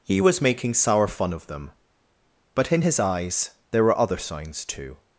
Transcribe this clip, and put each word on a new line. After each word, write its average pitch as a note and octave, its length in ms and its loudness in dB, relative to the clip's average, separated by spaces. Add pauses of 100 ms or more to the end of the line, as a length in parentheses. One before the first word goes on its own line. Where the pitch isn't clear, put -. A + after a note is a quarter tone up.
He F#2+ 180 2
was F#3 200 4
making B2 320 0
sour G#2+ 340 4
fun F2+ 260 -2
of E2 140 -10
them, D2 240 -12 (840)
but C3 160 0
in E3 120 2
his E3 180 0
eyes F2+ 580 -4 (140)
there A2+ 120 4
were A2 140 4
other F#2+ 200 0
signs, D#2 480 -12
too. C#2 320 -12 (220)